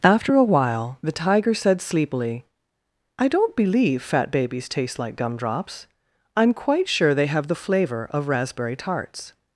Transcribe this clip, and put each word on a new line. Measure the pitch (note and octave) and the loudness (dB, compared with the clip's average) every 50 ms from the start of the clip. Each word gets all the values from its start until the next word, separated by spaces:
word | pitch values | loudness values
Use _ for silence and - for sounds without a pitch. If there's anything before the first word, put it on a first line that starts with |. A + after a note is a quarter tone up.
| - | 8
After | F#3 G#3 A3+ - - C#4 | 6 6 6 4 4 4
a | C4+ C4 | 4 6
while | G#3+ F#3+ C#3+ C3 B2 A#2 A2+ A2+ A#2+ C3 _ - | 6 4 4 4 2 0 -2 -4 -6 -8 _ -6
the | D#3 | -6
Tiger | D#3 - E3 F#3+ G3+ G#3+ G3+ - A3 | -4 -2 0 2 2 4 2 2 -2
said | - - G3+ F#3+ F#3 | 2 2 2 2 2
sleepily: | - - - D#3+ D3+ - - B2+ A#2+ A#2 A#2 B2 - _ _ _ _ _ _ _ _ _ _ _ _ _ _ - | -2 -2 0 -2 0 0 -2 -4 -4 -4 -6 -8 -12 _ _ _ _ _ _ _ _ _ _ _ _ _ _ -2
"I | B3+ | 0
don't | C4+ E4 F#4 A4 A4+ - | 2 4 2 2 2 2
believe | - G#3 F#3+ F#3 B3 B3+ D#3 C3 B2+ | 0 0 2 4 2 2 2 0 -2
fat | - - - C#3 - - | -2 0 0 0 0 0
babies | - C#3 B2+ B2 B2 B2+ - | 0 -2 -2 -2 -4 -8 -8
taste | - - D3 B2+ A#2+ - | -6 -4 -4 -4 -4 -6
like | - A#2+ A2+ - | -8 -8 -8 -4
gumdrops. | - B2 A#2 A#2+ A2+ B2 A2+ A2 D3 G3 - - - - _ _ _ _ _ _ _ _ _ _ | -4 -4 -4 -4 -4 -4 -4 -4 -4 -6 -8 -12 -18 -18 _ _ _ _ _ _ _ _ _ _
I'm | G#3+ A3+ A#3+ A#3 | 2 2 2 2
quite | - - - C#4+ F4 F#4+ - | 0 0 0 0 0 0 -2
sure | - - E3+ D3+ C#3+ | 0 2 2 2 4
they | C#3 C#3+ | 2 0
have | C#3+ D3+ D#3 C#3+ | 0 0 -4 -2
the | D3+ F3 | -2 -6
flavor | - - - F#3+ F#3+ F#3 C3 B2 A2+ A2+ - | -6 -2 -2 0 0 0 -2 -4 -8 -6 -4
of | - D3 D3 | -4 -4 -2
raspberry | C#3+ C#3 B2 B2+ B2+ - - A#2+ A#2 B2 | -2 -2 -2 -2 -4 -6 -6 -6 -6 -6
tarts. | C3 - F#3+ F3+ C#3 - - - - - - _ _ _ _ _ | -6 -6 -6 -6 -6 -6 -10 -14 -18 -18 -18 _ _ _ _ _